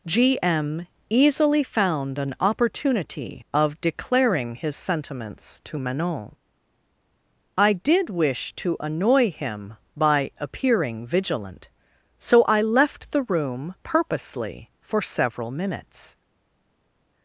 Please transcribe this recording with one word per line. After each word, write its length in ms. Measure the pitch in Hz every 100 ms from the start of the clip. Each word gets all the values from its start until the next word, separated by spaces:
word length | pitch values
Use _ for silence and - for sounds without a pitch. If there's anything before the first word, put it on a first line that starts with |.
G 340 | 170 233 254 262
M 460 | 180 160 147 156 175 _ _
easily 520 | 233 285 - 302 294
found 560 | 269 - 190 151 135 135
an 160 | 139 -
opportunity 1040 | 196 - 233 - 277 233 160 - 107 - -
of 260 | 147 151 151
declaring 720 | 165 - - 254 254 165 120
his 200 | 117 156
sentiments 880 | 147 - 160 - 131 110 - - -
to 120 | - 147
Manon. 600 | 131 131 175 143 104 - _ _ _ _ _ _ _ _ _ _ _ -
I 160 | 208
did 340 | 196 - 359 320
wish 460 | 175 151 123 - -
to 220 | 180 165
annoy 500 | 151 156 202 269 226
him 440 | - 131 107 101 110 _ -
by 360 | 151 147 135 _
appearing 680 | 143 - 262 220 131 113 120
vigilant, 640 | 175 190 131 98 - - _ _ _ _ _
so 260 | - 240
I 180 | - 214
left 500 | 220 233 285 - -
the 120 | 294
room 500 | 254 175 139 123 156 -
purposely 840 | - 320 330 147 - 127 107 62 - _
for 220 | _ 214
several 500 | - - 123 - 117
minutes. 640 | 139 196 123 - - - - _ _ _ _ _ _ _ _ _ _